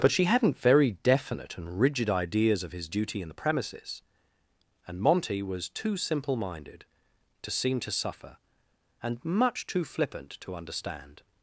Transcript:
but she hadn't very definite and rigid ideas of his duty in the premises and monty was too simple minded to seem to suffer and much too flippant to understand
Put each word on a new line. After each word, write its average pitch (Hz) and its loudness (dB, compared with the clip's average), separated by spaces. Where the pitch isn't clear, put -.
but 143 6
she 185 2
hadn't 196 4
very 127 6
definite 120 0
and 87 -6
rigid 127 2
ideas 95 2
of 82 -8
his 85 -10
duty 104 -2
in 82 -6
the 78 -10
premises - -4
and 90 -6
monty 110 2
was 95 -4
too 208 -4
simple 143 0
minded 87 -6
to 104 -10
seem 131 0
to 104 -8
suffer - -6
and 120 -4
much 220 0
too 175 -2
flippant 85 -4
to 90 -6
understand 78 -8